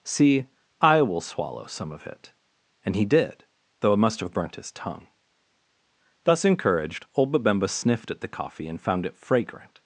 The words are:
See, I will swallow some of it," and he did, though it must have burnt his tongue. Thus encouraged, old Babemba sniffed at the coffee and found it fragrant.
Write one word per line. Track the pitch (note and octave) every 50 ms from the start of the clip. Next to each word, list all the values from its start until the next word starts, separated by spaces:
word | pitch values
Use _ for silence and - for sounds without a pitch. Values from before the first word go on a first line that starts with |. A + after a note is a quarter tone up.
| _
See, | - - - D3 C#3+ C#3 C3+ B2+ _ _ _ _ _ _ _
I | - D#3+ D#3 D#3 C#3
will | G#2 F2 E2+
swallow | - - - - E2 C#2 B1 A1+ G#1+
some | - - - - D#2
of | D2+ - -
it," | - - _ - - _ _ _ _ _ _ _ _ _ _ _
and | G2+ F#2
he | G2+ G#2
did, | G2+ C#3+ D#3+ - D2+ - _ _ _ _ _ _ _ _ _
though | - G#2+ G#2
it | G2+
must | A2 A2 G#2+ -
have | F#2 F2 -
burnt | F#2+ E2+ D#2+ -
his | - - -
tongue. | _ - - G2+ D#2+ - - _ _ _ _ _ _ _ _ _ _ _ _ _ _ _ _ _ _ _ _ _ _ _ _
Thus | E3+ E3 E3 -
encouraged, | G3 F#3+ F#3 - G2+ F2+ E2 D#2 D#2 E2 - - _ _
old | - C3+ C3+
Babemba | D3+ D3 A#2 A2 G2+ G2 F#2+
sniffed | F#2+ - - - A#2+ A#2+ A2+ - -
at | - -
the | -
coffee | - - - C#2+ C#2 - - D#2
and | D#2+ D#2+ E2
found | - A2+ F#2 F2+ F2
it | - -
fragrant. | _ - - C3 A#2+ A2 - - - - _ _ - _